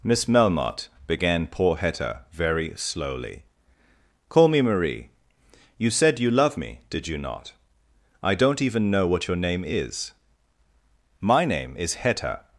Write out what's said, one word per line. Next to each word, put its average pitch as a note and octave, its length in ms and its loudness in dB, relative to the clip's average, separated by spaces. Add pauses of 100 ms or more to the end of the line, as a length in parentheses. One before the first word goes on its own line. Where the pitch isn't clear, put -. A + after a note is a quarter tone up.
"Miss A#2 220 0
Melmotte" F#2+ 600 2 (180)
began E2 400 0
poor F2 320 0
Hetta D2+ 440 -4 (120)
very D#2+ 420 -2
slowly. B1+ 680 -8 (840)
"Call D#3+ 180 6
me D#3 140 2
Marie. E2+ 480 0 (680)
You A2+ 140 0
said D#3 280 2
you A#2+ 120 2
love C#3 260 2
me; A1+ 240 -10 (100)
did D2+ 180 -6
you D#2 100 -4
not? C2 340 -10 (720)
I G2 100 2
don't C3+ 280 2
even A2 280 0
know G2 160 4
what F2 220 0
your F2+ 80 -2
name F2+ 300 -2
is." D2+ 480 -6 (1040)
"My B2 240 2
name C#2 340 -4
is E2+ 180 -4
Hetta." D2 440 -4 (180)